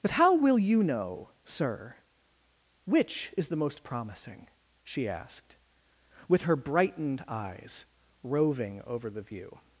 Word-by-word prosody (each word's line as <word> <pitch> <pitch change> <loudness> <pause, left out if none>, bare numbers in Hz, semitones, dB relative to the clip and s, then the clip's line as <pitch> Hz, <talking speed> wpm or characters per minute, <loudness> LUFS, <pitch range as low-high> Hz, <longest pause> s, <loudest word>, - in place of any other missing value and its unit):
"But 205 - 0
how 350 +4 +7
will 275 -6 +6
you 215 +2 +4
know, 90 - -3 0.2
sir, - - -5 0.9
which - - +1
is 185 -5 -1
the 165 - -4
most 150 -1 -3
promising?" 115 -6 -10 0.4
she - - -4
asked, - - -10 0.7
with 180 0 +4
her 165 0 +4
brightened 150 -1 0
eyes 105 -5 -9 0.4
roving 130 -8 0
over 120 -2 -6
the 110 0 -10
view. 100 -2 -15
145 Hz, 130 wpm, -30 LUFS, 110-180 Hz, 0.9 s, how